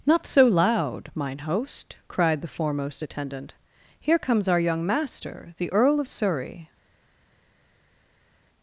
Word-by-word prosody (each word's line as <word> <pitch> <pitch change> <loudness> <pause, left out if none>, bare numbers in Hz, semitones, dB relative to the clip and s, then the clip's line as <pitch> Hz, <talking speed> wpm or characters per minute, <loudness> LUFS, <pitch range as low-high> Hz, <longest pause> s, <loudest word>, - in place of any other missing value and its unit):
"Not 320 +3 +3
so 265 -2 +7
loud, 220 +2 +1
mine 140 -3 -5
host!" 185 - -3
cried 160 -4 +1
the - - -7
foremost 145 -2 -4
attendant; 140 -2 -8 0.4
"here 330 +2 +2
comes 225 -9 0
our 175 -1 +3
young 165 -1 -1
master, 245 - -3
the 175 - -4
Earl 260 +9 +4
of 285 -3 -1
Surrey." 165 - -1
175 Hz, 125 wpm, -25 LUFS, 155-240 Hz, 0.4 s, so